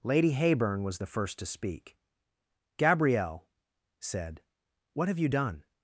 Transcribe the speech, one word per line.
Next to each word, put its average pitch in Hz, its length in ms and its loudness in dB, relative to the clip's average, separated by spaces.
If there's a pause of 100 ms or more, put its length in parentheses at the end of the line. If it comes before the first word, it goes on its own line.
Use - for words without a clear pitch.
"Lady 151 280 4
Heyburn 123 520 2
was 95 140 -4
the 98 80 -6
first 101 340 -4
to 98 60 -8
speak. - 520 -8 (800)
'Gabrielle,' 131 720 2 (520)
said, 82 420 -8 (520)
'what 165 140 -2
have 185 120 -2
you 156 100 2
done? 127 360 -2 (200)